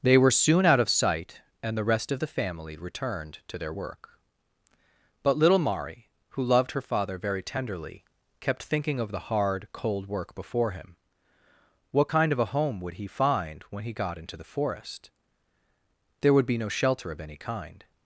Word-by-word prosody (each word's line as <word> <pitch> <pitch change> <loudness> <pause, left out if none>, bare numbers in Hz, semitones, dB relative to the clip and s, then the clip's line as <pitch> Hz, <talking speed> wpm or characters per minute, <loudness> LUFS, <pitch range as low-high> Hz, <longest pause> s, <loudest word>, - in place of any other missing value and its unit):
They 130 0 +9
were 130 0 +8
soon 160 +8 +6
out 160 -7 +8
of 120 - +2
sight - - +2 0.2
and 110 0 -4
the 110 - 0
rest 110 +2 +1
of 140 - -1
the 155 +1 -4
family 80 -4 -4
returned 90 - -7
to - - -8
their - - -6
work. - - -10 1.1
But 140 0 +3
little 170 +5 +7
Mari, 120 -6 -3 0.2
who 135 - -4
loved 125 0 +4
her 140 - -3
father 95 -6 -3
very 100 0 -3
tenderly, 105 -11 -7 0.3
kept - - -2
thinking 150 -4 -1
of 110 -3 -4
the 95 -4 -7
hard, 100 -4 0
cold 100 -5 -3
work 100 -3 -6
before 120 -2 -1
him. 95 -2 -13 1.0
What 145 +2 +3
kind 160 0 +3
of 145 - +1
a 120 - 0
home 145 -7 0
would 90 -1 -8
he 100 +2 -8
find 100 - 0
when 100 +2 -8
he 115 - -6
got 90 -5 -4
into 80 - -12
the - - -15
forest? - - -5 1.1
There 145 0 +6
would 135 -3 +6
be 120 -2 0
no 110 -2 -3
shelter 130 -7 0
of 80 +1 -9
any 75 -1 -12
kind. - - -9
115 Hz, 185 wpm, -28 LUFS, 95-135 Hz, 1.1 s, They